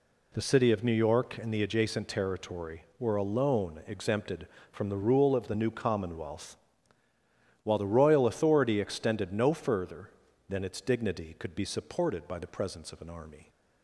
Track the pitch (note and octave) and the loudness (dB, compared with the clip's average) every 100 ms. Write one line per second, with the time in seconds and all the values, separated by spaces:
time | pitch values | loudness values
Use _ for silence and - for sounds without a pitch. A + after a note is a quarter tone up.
0 | _ _ _ - - C#3 B2 G#2 A#2+ A2 | _ _ _ -6 4 6 6 4 2 4
1 | A2 A#2 B2 - A2 G#2+ G2+ A2 A2 A2+ | 4 4 0 -8 -4 -2 0 2 0 -2
2 | G2+ - F#2+ F#2 - F2 E2 D#2+ - _ | -4 -2 -2 -4 -8 -10 -10 -12 -18 _
3 | A#2+ G#2 G2+ G#2+ C#3+ A#2+ F2+ D#2 - G2 | -2 0 0 0 2 0 -2 -8 -12 -6
4 | - G#2+ - F2 E2+ - - - G#2 G2 | -2 -2 -2 -8 -10 -18 -20 -8 -4 -2
5 | G#2 C3 C#3 C3 - G#2+ A2 A2 A#2 G#2 | 2 4 4 2 -2 -2 -2 -2 -2 -2
6 | F#2 E2 D2+ D#2 - - _ _ _ _ | -4 -8 -10 -12 -16 -20 _ _ _ _
7 | _ _ _ _ _ _ A2 G#2 G2+ A#2 | _ _ _ _ _ _ -2 0 2 6
8 | D3 D3+ A#2+ - D#3 D3+ A#2+ G#2 G2 - | 6 6 4 2 4 4 4 2 -2 -2
9 | A#2 A2 F#2 G2+ B2+ E3 - G#2 F2 E2 | -2 0 -2 2 2 2 -2 -2 -2 -10
10 | G2 _ _ _ - F#2+ F#2+ - - A#2+ | -18 _ _ _ -8 -4 -4 -6 -2 0
11 | G#2+ E2+ D#2+ D#2+ F#2 E2+ F#2+ - - - | 0 -4 -10 -10 -8 -6 -4 -6 -6 -4
12 | E3+ F#2 - F2+ F2 - G2 F2 D#2 - | -2 -4 -8 -10 -10 -6 -6 -6 -14 -16
13 | E2 E2+ D#2 D2 - _ _ _ | -14 -14 -14 -18 -20 _ _ _